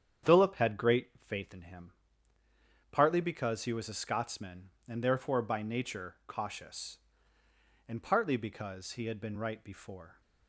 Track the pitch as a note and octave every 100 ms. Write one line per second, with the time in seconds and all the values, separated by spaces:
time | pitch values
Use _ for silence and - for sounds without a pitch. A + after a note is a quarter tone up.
0 | _ _ - F3 G3 - A2+ G#2 A#2 B2
1 | - _ - G2+ F#2+ F#2 E2+ F2 F2 _
2 | _ _ _ _ _ _ _ _ _ -
3 | D3+ F3 E3+ D#3+ A#2 A2 - A2+ A2 G#2
4 | - G#2+ A#2 - F#2+ F2+ F#2+ _ - A#2
5 | B2+ C3 - B2+ A2 A2 G#2+ A#2+ B2+ G2+
6 | F2+ - - - G#2 - D#2+ - - -
7 | _ _ _ _ _ _ _ _ - A#2
8 | - G#3+ G3 B2 G#2+ - G#2 F#2+ F#2+ -
9 | A2+ G#2+ A2 G#2 A2 A2 - F#2+ - F#2+
10 | E2+ - _ _